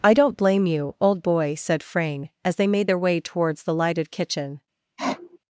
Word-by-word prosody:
"I 210 +2 +8
don't 285 -5 +5
blame 195 -1 +3
you, 155 -5 -2
old 195 -2 +3
boy," 165 -4 +1
said 155 0 -2
Frayne, 150 -4 -4
as 180 -1 0
they 200 - +2
made 205 +1 +2
their 190 -3 +2
way 180 -2 +2
towards 160 -2 -3
the 165 - -1
lighted 165 -1 -1
kitchen. 150 -5 -5
170 Hz, 185 wpm, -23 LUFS, 155-195 Hz, -, I